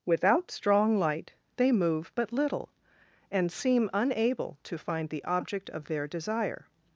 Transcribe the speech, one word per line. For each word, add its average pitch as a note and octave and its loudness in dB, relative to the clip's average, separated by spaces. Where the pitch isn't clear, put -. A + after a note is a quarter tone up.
Without G3 2
strong G#3 2
light D#3+ -2
they C4 4
move E3 2
but A#3+ -2
little, C4+ -2
and F3+ 0
seem B3 2
unable A3 0
to - -8
find D#3+ -4
the D#3 -6
object F3+ -4
of D3+ -8
their D3+ -2
desire. F3+ -4